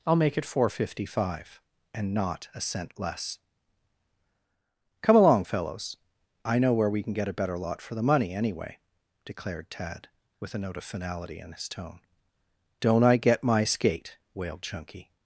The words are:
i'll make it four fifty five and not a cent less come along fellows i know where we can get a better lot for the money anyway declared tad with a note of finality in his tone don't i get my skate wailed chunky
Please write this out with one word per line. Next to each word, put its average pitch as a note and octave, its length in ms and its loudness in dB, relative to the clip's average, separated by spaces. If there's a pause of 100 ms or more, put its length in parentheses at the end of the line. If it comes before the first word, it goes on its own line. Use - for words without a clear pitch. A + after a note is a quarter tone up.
i'll D#3+ 100 4
make D#3 220 4
it C#3 80 -4
four B2 240 2
fifty - 360 -4
five F2+ 560 -4 (320)
and G#2 200 -4
not F#2+ 400 -2
a - 80 -12
cent - 380 -8
less E2+ 400 -8 (1600)
come A3 140 6
along D#3 300 8
fellows - 520 -6 (460)
i A#2 140 0
know B2+ 160 4
where A2 160 2
we G#2 140 -2
can A2 100 -6
get G2+ 140 -2
a G2 60 -4
better F#2 240 -2
lot F2 240 -6
for - 140 -10
the A2 80 -4
money B2 300 2
anyway G2 460 -6 (460)
declared E2+ 440 -10
tad - 380 -10 (320)
with G2+ 160 -10
a - 20 -4
note F#2+ 200 -6
of F2+ 60 -10
finality F2 560 -8
in E2 120 -14
his - 180 -14
tone E2+ 300 -12 (800)
don't A2+ 240 6
i B2 140 6
get A#2 260 2
my A2+ 200 4
skate - 540 -2 (160)
wailed F2 280 -8
chunky - 500 -12 (140)